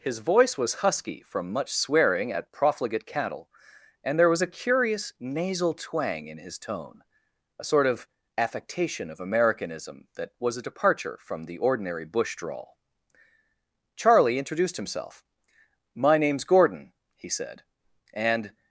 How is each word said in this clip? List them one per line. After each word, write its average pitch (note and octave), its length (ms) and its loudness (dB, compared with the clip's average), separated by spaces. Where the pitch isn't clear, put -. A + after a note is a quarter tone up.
His B2 160 -6
voice G3 400 4
was - 240 -2
husky - 400 -2
from F2+ 320 -6
much C3+ 180 -4
swearing A#2 600 2
at F2 200 -6
profligate C3 540 0
cattle, E2+ 440 -6
and C#3+ 140 -2
there E3+ 140 6
was E3+ 100 0
a F3+ 60 0
curious A#3 720 -2
nasal E3+ 560 -2
twang G2 500 -4
in D#2 140 -12
his E2+ 180 -14
tone, D#2+ 460 -8
a - 40 -12
sort C#3+ 220 4
of B2 220 -2
affectation A#2 760 -4
of D#2+ 80 -12
Americanism F#2 960 -2
that E2+ 240 -8
was A#2+ 180 -2
a B2 60 -8
departure - 580 -2
from D#2+ 220 -8
the E2 160 -10
ordinary F#2+ 460 0
bush G#2+ 300 -2
drawl. C#2+ 440 -10
Charlie D3+ 440 6
introduced D#3+ 380 -2
himself. - 460 -8
"My C#3+ 240 4
name's D3 280 0
Gordon," A2 480 4
he - 140 -16
said, - 340 -6
"and A2 420 -2